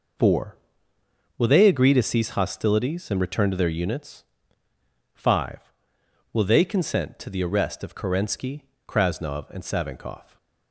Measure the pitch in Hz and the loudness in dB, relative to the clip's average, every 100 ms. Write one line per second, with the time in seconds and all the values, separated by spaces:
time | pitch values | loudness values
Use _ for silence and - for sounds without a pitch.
0 | _ _ 110 80 - - _ _ _ _ | _ _ 2 2 -4 -16 _ _ _ _
1 | _ _ _ _ 117 147 208 127 131 135 | _ _ _ _ 2 6 6 6 4 4
2 | - 117 113 - 92 - 110 107 123 170 | 2 -2 -2 -2 -2 0 0 0 0 -6
3 | - 95 92 - 101 92 87 82 90 135 | -4 -2 -2 0 0 2 0 0 -4 -4
4 | - - _ _ _ _ _ _ _ _ | -8 -20 _ _ _ _ _ _ _ _
5 | _ _ 127 92 69 - _ _ _ _ | _ _ 0 0 -2 -12 _ _ _ _
6 | _ _ _ 117 95 120 180 190 - 101 | _ _ _ -2 2 2 2 -2 -2 -2
7 | 76 - - 92 90 98 82 - - - | -4 -10 -8 -4 -2 0 -2 -6 -12 -6
8 | 98 90 104 - 127 143 _ _ - 107 | -2 -2 -2 -6 -8 -10 _ _ -4 0
9 | 92 85 80 71 - - - 90 73 65 | 0 0 -6 -6 -8 -12 -6 -6 -4 -8
10 | - 50 - _ _ _ _ | -12 -14 -20 _ _ _ _